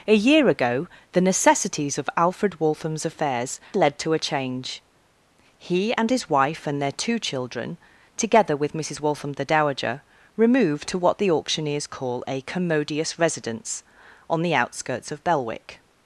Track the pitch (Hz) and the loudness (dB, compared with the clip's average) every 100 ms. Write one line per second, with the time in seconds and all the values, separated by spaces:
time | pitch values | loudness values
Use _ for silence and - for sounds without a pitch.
0 | - 214 220 311 233 143 127 123 180 - | 4 4 6 6 6 2 0 -2 -6 -14
1 | _ 180 185 185 294 - 190 - 143 143 | _ 2 2 4 4 4 0 -4 -4 -4
2 | 135 - 170 - 208 165 156 156 160 156 | -4 2 0 2 -4 0 -2 0 -6 -4
3 | 160 - 147 123 127 - - 202 151 139 | -6 -2 -2 -2 -4 -8 -4 2 2 2
4 | 160 156 - 147 131 127 127 - _ _ | -2 -2 0 -4 -2 -6 -8 -12 _ _
5 | _ _ _ _ _ _ - 180 214 - | _ _ _ _ _ _ -2 -2 0 0
6 | 226 254 - 143 135 160 156 143 139 - | 0 -2 2 2 2 -2 -4 -2 -4 -4
7 | - 233 - 135 127 123 117 170 - _ | -4 -2 -4 -6 -6 -8 -8 -10 -16 _
8 | _ - 214 226 185 143 147 160 147 143 | _ -6 4 4 4 0 -2 -4 -8 -4
9 | 151 147 147 139 139 156 151 135 117 123 | -2 -2 -6 -6 0 2 2 -2 -6 -6
10 | _ _ _ - 233 262 185 147 - 185 | _ _ _ 2 4 6 4 0 -4 0
11 | 175 - 202 151 - - 151 147 - - | 2 2 0 0 0 -4 -2 -4 -6 -8
12 | 131 123 - 135 - 180 180 151 147 147 | -6 -6 -6 -8 -6 -4 0 0 0 -4
13 | 160 - 165 127 117 113 - - _ _ | -4 0 -2 0 -8 -10 -8 -10 _ _
14 | - - - 165 175 139 120 - - 123 | -20 -20 -4 -2 2 2 2 -4 -8 -8
15 | - 151 175 156 117 - - - _ _ | -8 -6 0 0 0 -8 -12 -20 _ _